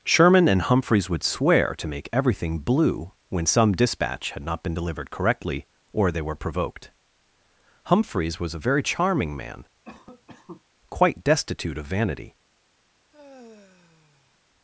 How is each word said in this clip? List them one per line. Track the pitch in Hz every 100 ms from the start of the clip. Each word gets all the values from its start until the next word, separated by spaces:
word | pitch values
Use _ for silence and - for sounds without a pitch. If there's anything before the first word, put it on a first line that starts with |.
Sherman | - - 175 185 165
and | 95
Humphreys | - 127 - 107 90
would | 85
swear | - - 143 147 67
to | - 80
make | 73 -
everything | 123 131 - 85 80
blue | 73 135 143 53 90 _ _
when | 92
some | 82 120 110
dispatch | 92 120 - 62 65 -
had | -
not | 71 82
been | 90
delivered | 85 85 80 -
correctly | - 95 120 87 69 - _ _
or | - 95
they | 82
were | 76 76
provoked. | - 82 78 - - _ _ _ _ _ _ _ _ _ -
Humphreys | 190 220 95 82 80
was | 85
a | 80
very | 110 143
charming | - - 185 170 80 71
man, | 57 - - _ - - - 247 _ - - 165 _ _ _
quite | - 180 -
destitute | - 151 - 90 82 73
of | 73
vanity. | 92 107 73 55 _ _ _ _ _ _ _ _ 294 285 269 233 214 196 180 175 160 156 143 135 _ _ _